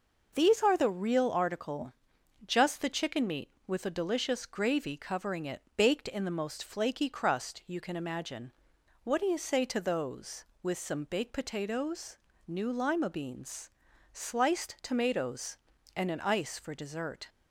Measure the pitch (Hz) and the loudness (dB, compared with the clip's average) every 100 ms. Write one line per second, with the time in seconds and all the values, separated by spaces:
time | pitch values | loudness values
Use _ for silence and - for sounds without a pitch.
0 | _ _ _ - 339 453 427 359 254 180 | _ _ _ 4 6 8 6 6 4 2
1 | 214 254 254 175 175 175 - 147 - _ | 2 4 4 2 2 -2 -6 -6 -8 _
2 | _ _ _ _ 208 226 285 - 277 - | _ _ _ _ 2 6 6 4 -2 0
3 | 311 311 220 147 - _ - 185 190 175 | 0 0 0 -2 -6 _ -4 -2 -2 -2
4 | 170 247 - 175 - - 214 294 151 143 | 0 0 0 -2 -4 -2 2 2 -2 -10
5 | - 214 202 175 147 - _ - 220 294 | -4 -4 -2 -4 -4 -8 _ 6 6 6
6 | - 208 190 170 151 - - 202 226 - | -2 -4 -2 -2 -4 -6 -10 0 0 0
7 | 285 - 208 127 - - - 175 180 175 | -4 2 2 2 -2 -14 -8 -8 -4 -4
8 | 170 165 165 120 123 _ _ _ _ _ | -4 -4 -6 -10 -12 _ _ _ _ _
9 | - 302 392 339 - 262 254 220 185 170 | 0 2 2 0 2 0 2 0 0 0
10 | 139 123 - - - _ 180 175 - 147 | 0 -6 -12 -14 -16 _ -4 -2 -2 -4
11 | 147 180 240 - 262 214 202 233 294 339 | -2 -4 -2 -6 -4 -4 -2 -2 -2 -4
12 | - - _ _ - 175 226 247 262 339 | -10 -18 _ _ -6 -2 -2 0 0 2
13 | 220 165 135 123 - - - _ _ _ | 0 -2 -8 -10 -12 -12 -14 _ _ _
14 | _ - - 240 262 339 - - - 247 | _ -12 -6 2 2 2 -4 -12 -2 2
15 | 247 233 127 131 - - _ _ - - | 2 2 -2 -4 -10 -12 _ _ -10 -4
16 | 185 160 - 214 147 - - 151 143 156 | -2 0 0 0 0 -8 -10 -10 -8 -4
17 | 165 - - _ _ | -6 -6 -16 _ _